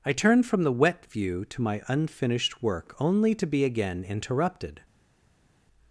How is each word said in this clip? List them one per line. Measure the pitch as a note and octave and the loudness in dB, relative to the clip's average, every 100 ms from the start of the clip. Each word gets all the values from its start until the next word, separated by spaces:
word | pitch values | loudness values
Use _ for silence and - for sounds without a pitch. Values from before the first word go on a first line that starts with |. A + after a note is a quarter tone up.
I | C3+ | -4
turned | C#3 G#3+ A#3+ A#3+ | 2 4 4 4
from | G3+ | 2
the | D#3 | 2
wet | B2 D#3+ F3 | 4 2 2
view | - G#2+ F#2+ F2 | -10 -6 -4 -4
to | G#2 - | -6 -4
my | A2 G#2 - | -2 -2 -2
unfinished | C3+ D#3 - B2+ A#2+ - - | -2 -2 -2 -2 0 -2 -2
work | A2+ E2+ - - | -2 -2 -8 -4
only | D3+ G3+ A3 A3 | 0 2 2 0
to | E3 | -2
be | C#3+ C3+ | 0 0
again | A2+ G2 F2+ F#2 | 0 -2 -4 -6
interrupted. | G#2 - B2+ F3 - - D2 _ _ _ _ _ _ _ _ _ _ _ | -8 -4 -2 -2 -4 -12 -12 _ _ _ _ _ _ _ _ _ _ _